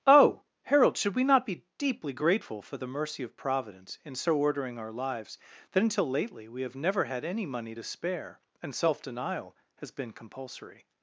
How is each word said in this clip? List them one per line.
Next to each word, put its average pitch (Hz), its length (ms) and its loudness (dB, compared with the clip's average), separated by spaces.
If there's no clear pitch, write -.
Oh! 269 340 8
Harold, 277 300 6
should 196 200 -2
we 247 80 2
not 262 220 4
be 160 200 -6
deeply 240 360 -2
grateful 151 480 0
for - 160 -12
the 127 100 -6
mercy 143 360 -6
of 113 120 -10
Providence 113 680 -4
in 139 100 -10
so 156 220 0
ordering 143 400 -2
our 110 140 -8
lives 120 460 -8
that 196 120 4
until 208 240 2
lately 135 400 -4
we 123 140 -8
have 127 140 -6
never 165 300 0
had 127 200 -4
any 196 220 -4
money 117 280 -6
to 110 100 -10
spare, 131 580 -8
and 143 140 -10
self 160 260 0
denial 123 560 -8
has 135 140 -12
been 120 220 -8
compulsory?" 110 720 -16